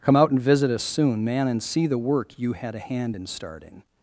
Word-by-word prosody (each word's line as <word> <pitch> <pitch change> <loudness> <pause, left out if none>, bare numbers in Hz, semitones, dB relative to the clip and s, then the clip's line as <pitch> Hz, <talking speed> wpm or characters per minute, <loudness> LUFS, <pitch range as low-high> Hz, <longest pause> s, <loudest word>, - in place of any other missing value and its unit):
Come 140 - +5
out 150 +1 +6
and 130 - +3
visit 140 +1 +4
us 115 -3 -1
soon, 130 -8 0
man, 130 +4 0
and 115 -3 -2
see 160 +9 0
the 135 -6 0
work 130 0 -2
you 120 0 -2
had 120 -2 -9
a 110 - -9
hand 120 -1 -5
in 95 -2 -11
starting. - - -12
125 Hz, 255 wpm, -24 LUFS, 115-140 Hz, -, out